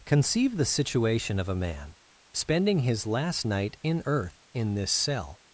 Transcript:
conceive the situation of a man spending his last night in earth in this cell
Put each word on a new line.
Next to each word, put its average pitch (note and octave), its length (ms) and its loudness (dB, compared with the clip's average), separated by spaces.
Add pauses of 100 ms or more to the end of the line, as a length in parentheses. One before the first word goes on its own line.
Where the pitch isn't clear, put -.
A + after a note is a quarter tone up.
conceive A3+ 520 2
the C#3+ 80 2
situation A2+ 720 0
of F#2 80 -2
a F#2+ 80 -2
man D#2 400 -4 (380)
spending F#3 460 2
his A#2+ 260 0
last B2+ 420 -2
night G2+ 380 0
in D#3+ 220 0
earth C3+ 340 -2 (140)
in G#2+ 220 0
this G2+ 160 -2
cell G#2+ 500 -2 (120)